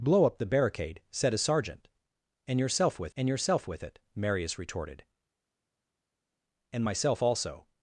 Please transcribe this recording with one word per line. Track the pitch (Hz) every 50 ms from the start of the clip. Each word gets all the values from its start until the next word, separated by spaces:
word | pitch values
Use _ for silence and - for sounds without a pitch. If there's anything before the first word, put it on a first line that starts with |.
| 120
"Blow | 135 180 202 170
up | 123 - _
the | 117
barricade!" | 95 127 139 135 107 - - 82 80 80 - _ _
said | - - - 127
a | 110
sergeant, | 107 - - 151 156 107 98 69 - _ - _ _ _ _ _ _ _ _ _ _ _
"and | - 127 127
yourself | 131 131 - - 185 156 -
with | - 90 - _
and | - 131 131
yourself | 135 143 - - 185 143 -
with | - 85 -
it!" | - 73 _ - _ _ _
Marius | 104 101 104 101 92 85 82 - -
retorted: | 90 - - 92 78 76 69 - - _ _ _ _ _ _ _ _ _ _ _ _ _ _ _ _ _ _ _ _ _ _ _ _ _ _ _ _ _ _ _ _ _
"And | - 120
myself | 113 110 98 - - 147 120 -
also." | 123 120 123 - - 85 71 - - _ _ _